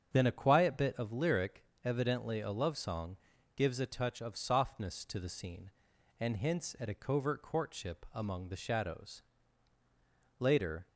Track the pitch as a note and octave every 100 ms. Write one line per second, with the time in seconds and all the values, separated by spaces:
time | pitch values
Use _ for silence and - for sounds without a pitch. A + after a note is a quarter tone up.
0 | _ C3 B2 - C3+ D3+ F3+ - C#3 -
1 | G#2+ A#2 E3+ G#2+ G2 - _ _ B2 B2
2 | B2 B2 A2+ A2 G#2 G2+ D#3 D3 - E2+
3 | E2 F#2+ _ _ _ - C3+ B2 B2+ -
4 | B2 - A#2 - - B2+ C3 - F#2+ -
5 | - G2+ F2 - F#2 E2 F#2+ _ _ _
6 | _ _ A#2 G#2+ C3+ E3+ - - A2+ G2+
7 | - C#3+ C#3 C#3+ - D#3+ D3+ - F2+ E2+
8 | - A2+ G#2 F2+ F2+ F#2 - A2+ F#2+ -
9 | - - _ _ _ _ _ _ _ _
10 | _ _ _ _ B2+ C3+ F2+ D#2+ -